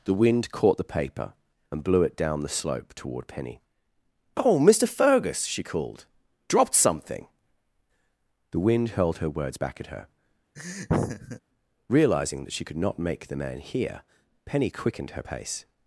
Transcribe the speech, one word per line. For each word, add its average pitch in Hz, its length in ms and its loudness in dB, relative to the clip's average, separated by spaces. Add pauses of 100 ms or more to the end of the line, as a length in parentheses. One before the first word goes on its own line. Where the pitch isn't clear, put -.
The 98 100 2
wind 117 360 4
caught - 260 4
the - 160 -6
paper 67 400 -4 (380)
and 76 120 -6
blew 90 180 4
it - 160 0
down 78 240 -2
the 71 160 -6
slope - 380 -6
toward 62 320 -10
Penny. 62 340 -10 (720)
"Oh, 240 220 4
Mister 202 300 6
Fergus!" 254 580 2
she - 160 -6
called. 67 460 -6 (400)
"dropped - 260 2
something!" - 540 2 (1200)
The 87 140 -2
wind 117 260 4
hurled 87 280 2
her 80 120 -2
words 73 280 -6
back - 260 -6
at - 120 -12
her. 50 140 -12 (1800)
Realizing 85 560 2
that - 80 -12
she - 120 -8
could 76 160 -8
not 98 160 -2
make 85 300 -4
the 71 100 -8
man 67 220 -8
hear, - 420 -6 (460)
Penny 139 240 -2
quickened - 400 -6
her - 120 -10
pace. - 440 -10 (220)